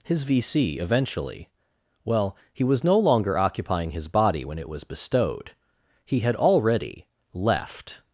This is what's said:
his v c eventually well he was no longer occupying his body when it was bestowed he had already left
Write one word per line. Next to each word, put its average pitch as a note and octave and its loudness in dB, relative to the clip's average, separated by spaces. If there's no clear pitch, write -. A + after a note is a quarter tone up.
his E3 0
v C3+ 2
c A2 0
eventually F2 -2
well G#2+ 0
he - -4
was B2+ 2
no F3+ 4
longer A2+ 4
occupying F2+ 0
his D#2 -6
body F#2 2
when D2 -8
it D#2 -10
was D2+ -10
bestowed - -2
he B2+ 0
had A#2 0
already A#2 0
left - -2